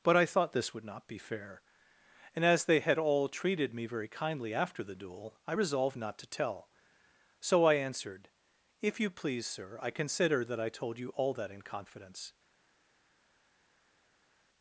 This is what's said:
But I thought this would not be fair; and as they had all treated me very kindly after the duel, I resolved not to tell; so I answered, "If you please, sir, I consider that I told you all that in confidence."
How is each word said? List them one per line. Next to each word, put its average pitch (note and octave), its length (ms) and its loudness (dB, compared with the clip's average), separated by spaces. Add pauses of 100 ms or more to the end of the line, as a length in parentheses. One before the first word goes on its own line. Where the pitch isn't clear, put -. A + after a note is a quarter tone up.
But E3+ 140 6
I F3 80 6
thought E3+ 280 2
this - 200 -2
would A2+ 120 -10
not G#2 220 -12
be G#2+ 100 -12
fair; G2+ 440 -10 (720)
and E3 80 0
as E3+ 220 6
they D#3+ 140 6
had D3 180 4
all C#3+ 320 2
treated D#3+ 420 0
me A#2 140 -6
very A2 220 -6
kindly C3+ 440 -4
after B2+ 320 -2
the G2 120 -8
duel, G2 500 -14
I D#3+ 80 -4
resolved C#3 460 0
not A2 240 -6
to - 80 -16
tell; A2 420 -4 (680)
so E3+ 240 4
I D#3 100 8
answered, B2+ 560 -4 (500)
"If G#3 200 -2
you G#3 100 2
please, C3 380 -4
sir, G2+ 340 -10
I B2 80 -2
consider D3 540 2
that A2+ 160 -2
I A2+ 100 0
told A#2 300 -6
you B2 160 -6
all C3 180 0
that G#2+ 160 -6
in G2+ 140 -14
confidence." G2 720 -12 (2250)